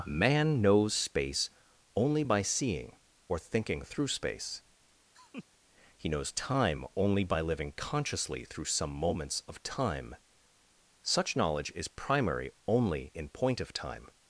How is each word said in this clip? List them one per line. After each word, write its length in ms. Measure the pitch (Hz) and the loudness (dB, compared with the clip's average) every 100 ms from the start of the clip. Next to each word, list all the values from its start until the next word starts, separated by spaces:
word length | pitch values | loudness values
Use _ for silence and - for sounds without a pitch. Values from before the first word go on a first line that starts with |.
man 560 | - 76 113 147 156 143 | -2 2 4 4 4 6
knows 320 | 101 104 107 | 8 8 6
space 560 | - - 76 69 71 - - - _ _ | 0 0 -2 0 -2 -4 -8 -20 _ _
only 280 | - 131 151 | 0 2 2
by 200 | 139 104 | 2 2
seeing 500 | 98 - 127 76 60 - _ _ - | 2 0 0 -2 -6 -16 _ _ -4
or 100 | 85 | -4
thinking 440 | - 113 110 80 | 0 -2 0 -4
through 260 | - - 143 | -4 -4 -2
space. 540 | - 65 52 - - _ _ _ _ _ - - 254 - _ _ - - - | -2 -4 -4 -8 -10 _ _ _ _ _ -20 -14 -14 -14 _ _ -20 -20 -8
He 100 | - | -2
knows 240 | 76 69 | -2 -2
time 520 | - - 131 107 69 65 - | -6 -2 2 2 0 -4 0
only 280 | 101 101 | 2 4
by 160 | 90 85 | 2 0
living 340 | 80 78 73 - | 0 -2 -4 -6
consciously 680 | - 147 143 90 - 127 | -4 -2 -2 -4 -4 -6
through 220 | 117 - 78 | -8 -8 -2
some 240 | - 76 | -2 -2
moments 520 | 71 82 92 71 - - | 0 0 0 -4 -6 -8
of 140 | - | -12
time. 540 | - - 123 71 58 - _ _ _ _ _ _ _ _ | -8 -2 -2 -2 -8 -16 _ _ _ _ _ _ _ _
Such 340 | - - - 139 | 0 0 2 2
knowledge 360 | 87 73 73 - | 2 0 -4 -6
is 120 | - | -8
primary 640 | - - 143 104 64 65 - - | -8 0 2 2 0 -4 -8 0
only 440 | 117 113 73 69 | 4 4 0 -4
in 140 | 82 76 | -10 -10
point 320 | - 127 127 | -2 -2 0
of 120 | 82 | -4
time. 360 | - 67 58 58 _ | -6 -8 -10 -16 _